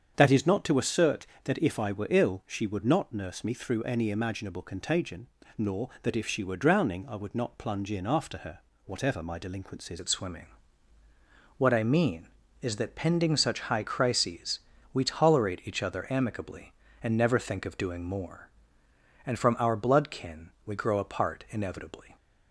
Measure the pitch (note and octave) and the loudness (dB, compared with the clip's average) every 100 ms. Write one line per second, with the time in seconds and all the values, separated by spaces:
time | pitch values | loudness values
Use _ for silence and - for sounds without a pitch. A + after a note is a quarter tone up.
0 | _ - C#3 C3 D3 G3 - C3+ - - | _ 4 6 8 6 2 4 2 2 4
1 | D#3+ - - - - C3 D#3 - G#2 G2+ | 2 2 -10 -12 -2 2 2 2 -2 -2
2 | G#2 F#3+ C3+ F#2+ _ - G#2 G2+ A2 F3+ | 2 4 4 0 _ -6 -4 0 4 2
3 | - G#2+ F#2 - G#2 B2 - A2+ A#2 A#2+ | 2 -6 -6 -6 -6 -6 -2 -2 0 0
4 | A2 G#2 A#2 A2 G2+ F#2 - F#2+ - E3+ | 0 0 -2 -4 -8 -8 -10 -10 -2 -2
5 | C#3+ E2+ A#2+ _ - - G#2 F#2+ B2+ - | -2 -12 -16 _ -16 -4 -4 -2 -8 -6
6 | A#2+ A2+ - - F#2+ F#2 D3 G3+ C#3 F2 | -4 -4 -4 -6 -6 0 2 4 2 -2
7 | C3+ G#2+ G2 A#2+ A#2+ - A#2 G2+ G2 G2+ | -8 -10 -6 -6 -6 -6 -6 -4 -4 -4
8 | F#2+ D3+ - - D#2 - _ _ - F#2+ | 0 -2 -2 -10 -10 -14 _ _ -12 -4
9 | C3+ F2 E2 E2+ F2+ G2 F#2+ A#2 - F2 | -2 -2 -6 -8 -8 -8 -10 -14 -12 -10
10 | F2+ - F#2+ E2+ - - _ _ _ - | -4 -4 -4 -10 -16 -20 _ _ _ -20
11 | - _ _ - - _ C3 A#2 A2 D#3 | -20 _ _ -20 -20 _ 4 4 4 4
12 | D3 E2 - _ _ _ C3 G#2+ A2 - | 4 0 -12 _ _ _ -6 -4 -6 -2
13 | D#3+ E3+ E3 D3 B2 A2 - A2+ G#2 - | 0 2 2 2 0 -2 -2 -2 -2 2
14 | B2+ A#2 F#2+ E2+ - - _ - - C3 | 2 2 -2 -4 -8 -8 _ -20 -4 -2
15 | C3 - D#3+ D3+ G#2 F2+ - - F#2+ F#2 | -2 4 6 6 4 -2 -8 -6 -4 -4
16 | - C3 A#2+ - E2 F2+ - _ _ - | -4 0 0 -2 -12 -14 -18 _ _ -8
17 | A#2 A2+ A#2 B2 - F#2+ F#2+ - F#2 F2 | -2 2 4 4 2 -6 -6 -4 -4 -4
18 | F2 G2 F2 - - _ _ _ _ _ | -4 -6 -6 -12 -20 _ _ _ _ _
19 | _ _ - A#2 B2 A2+ A#2 A2 B2 C#3+ | _ _ -6 2 2 4 2 2 4 4
20 | C#3+ - F2 D#2 E2+ _ - G2+ A#2 G2+ | 4 -10 -12 -12 -16 _ -10 -4 0 0
21 | G2 - F2+ - - A2 F#2+ F2 E2 - | -2 0 -2 -2 -10 -6 -6 -6 -12 -16
22 | - - _ _ _ | -18 -20 _ _ _